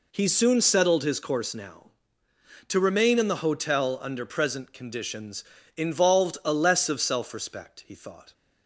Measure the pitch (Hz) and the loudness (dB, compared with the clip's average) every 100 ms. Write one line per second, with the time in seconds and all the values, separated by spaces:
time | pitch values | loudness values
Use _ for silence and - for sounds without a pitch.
0 | _ - 196 - 233 247 - 196 180 165 | _ -2 0 4 4 4 4 4 4 2
1 | 147 135 - 131 107 113 98 82 - _ | 0 -4 -4 -6 -4 -10 -14 -18 -20 _
2 | _ _ _ _ _ - _ 190 190 196 | _ _ _ _ _ -20 _ 0 2 4
3 | 233 233 214 175 160 151 156 139 131 131 | 4 4 0 0 -2 -2 0 0 0 -4
4 | 135 127 120 - 147 131 127 - 123 117 | -6 -8 -6 -2 -2 -2 -12 -16 -10 -8
5 | 104 110 107 98 - - _ - 160 156 | -8 -10 -12 -14 -16 -20 _ -6 -4 4
6 | 180 190 180 - 160 151 170 180 - 135 | 4 6 2 -2 -2 2 4 2 0 -2
7 | - 127 113 110 - 104 87 - - 98 | -2 -2 -4 -10 -10 -12 -16 -20 -20 -18
8 | 104 87 - _ _ _ | -18 -20 -20 _ _ _